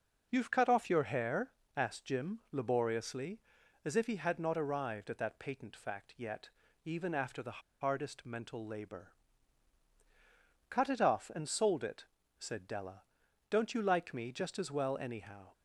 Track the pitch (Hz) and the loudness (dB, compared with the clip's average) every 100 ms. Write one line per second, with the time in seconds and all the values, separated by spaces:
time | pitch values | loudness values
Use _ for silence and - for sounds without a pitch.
0 | _ _ _ 254 233 - 247 240 - 170 | _ _ _ 0 2 4 6 6 6 2
1 | 120 123 117 156 254 _ _ - 123 - | 4 2 2 0 -2 _ _ -2 0 -2
2 | - 131 156 226 _ 139 117 123 117 113 | -2 -2 -2 -8 _ -4 2 4 4 0
3 | - 131 147 214 _ - _ _ 156 180 | -2 -6 -6 -8 _ -20 _ _ 0 0
4 | 226 202 160 170 160 165 143 143 131 107 | 0 0 0 0 0 0 0 0 -2 -4
5 | - 113 110 - - 135 107 - - 101 | -6 -4 -4 -4 -8 -8 -10 -8 -8 -8
6 | - - 113 107 - _ _ _ 160 165 | -12 -10 -8 -8 -10 _ _ _ -8 -4
7 | 180 151 131 - 117 - - _ 139 139 | 0 0 -2 -6 -10 -12 -18 _ 0 0
8 | 147 - 123 117 110 120 110 110 104 92 | -2 -8 -10 -10 -8 -8 -6 -6 -6 -10
9 | 90 _ _ _ _ _ _ _ _ _ | -12 _ _ _ _ _ _ _ _ _
10 | _ _ - _ _ _ _ - 269 262 | _ _ -20 _ _ _ _ 0 2 6
11 | 175 107 - 165 151 - 220 156 120 - | 6 4 -2 -6 -4 2 4 4 -2 -6
12 | - _ _ _ - 110 95 104 95 90 | -18 _ _ _ -8 -8 -4 -6 -6 -12
13 | _ _ _ _ _ 208 226 233 202 175 | _ _ _ _ _ 0 2 0 4 2
14 | - 127 117 127 - - 156 143 135 135 | 2 -6 -6 -4 -4 -4 -4 0 0 -2
15 | 127 117 101 101 95 _ | -4 -6 -10 -16 -18 _